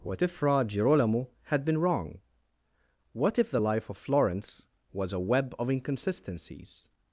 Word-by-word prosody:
What - - -3
if 180 - +2
Fra 145 -6 +2
Girolamo 115 +3 +3
had 145 -2 0
been 160 +1 +1
wrong? 160 - 0 0.9
What 200 - +1
if 235 -1 +3
the - - +2
life 110 +1 0
of 100 - -9
Florence 105 -9 0 0.3
was 95 -1 -3
a 95 - -3
web 125 +7 +1
of 120 +2 -2
inconsistencies? 135 - -3
130 Hz, 150 wpm, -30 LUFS, 105-150 Hz, 0.9 s, Girolamo